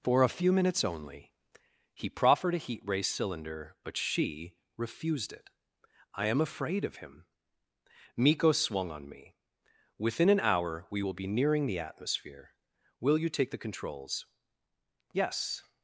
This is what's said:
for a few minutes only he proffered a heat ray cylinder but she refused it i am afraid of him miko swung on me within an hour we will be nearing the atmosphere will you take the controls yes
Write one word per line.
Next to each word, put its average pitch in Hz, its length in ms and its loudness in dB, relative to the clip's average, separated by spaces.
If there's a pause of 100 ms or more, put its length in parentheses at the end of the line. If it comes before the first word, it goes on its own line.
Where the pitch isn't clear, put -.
for 127 200 6
a 123 60 6
few 180 220 2
minutes 185 320 2
only 76 500 -6 (600)
he - 160 -6
proffered 143 460 4
a - 20 -4
heat 123 260 -6
ray 98 200 0
cylinder 80 800 -4
but - 140 -8
she 85 600 -4 (180)
refused 135 560 -4
it - 180 -18 (640)
i 101 120 -2
am 117 160 4
afraid 156 420 -2
of - 140 -6
him 73 280 -16 (920)
miko 151 340 4
swung 95 380 -2
on 73 180 -10
me 69 280 -18 (640)
within 117 320 2
an 202 100 6
hour 87 500 0
we 101 140 -2
will 95 120 0
be 95 140 -4
nearing 143 380 2
the 92 140 -2
atmosphere 69 720 -8 (480)
will 147 180 2
you 160 120 0
take 139 220 0
the - 60 -8
controls 73 680 -8 (880)
yes - 520 -4 (200)